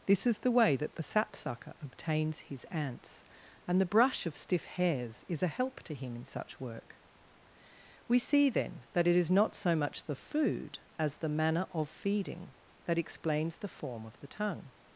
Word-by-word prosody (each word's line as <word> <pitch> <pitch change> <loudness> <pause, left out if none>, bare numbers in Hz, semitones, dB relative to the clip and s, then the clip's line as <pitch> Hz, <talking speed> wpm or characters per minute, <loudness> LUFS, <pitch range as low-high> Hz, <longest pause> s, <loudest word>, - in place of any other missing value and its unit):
This 195 +2 +5
is 235 -3 +3
the 250 - +2
way 230 - +6
that 150 - -4
the 165 - -4
sapsucker 155 - -2
obtains 155 +2 -2
his 135 -3 -9
ants, 145 -7 -6 0.4
and 180 +1 +4
the 190 - +5
brush 230 +7 +4
of 165 -3 -3
stiff 180 -2 -1
hairs 135 -11 -1
is 170 -1 -2
a - - +5
help 255 - -3
to 155 - -6
him 130 -4 -7
in 120 +1 -9
such 135 - -8
work. 120 -4 -10 1.1
We 245 +1 +6
see, 285 +3 +5
then, 250 - -2
that 175 -2 +3
it 175 - +6
is 175 -1 +4
not 200 +4 +5
so 175 -4 +2
much 145 -2 -1
the 145 - -4
food 300 - -1 0.2
as 155 -2 0
the 160 - -2
manner 160 +4 +1
of 155 -3 -1
feeding 190 +1 -3 0.3
that 170 -1 +1
explains 160 0 -1
the 205 - -6
form 115 - -8
of 110 - -15
the 140 - -12
tongue. 200 -7 -4
165 Hz, 190 wpm, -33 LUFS, 145-200 Hz, 1.1 s, way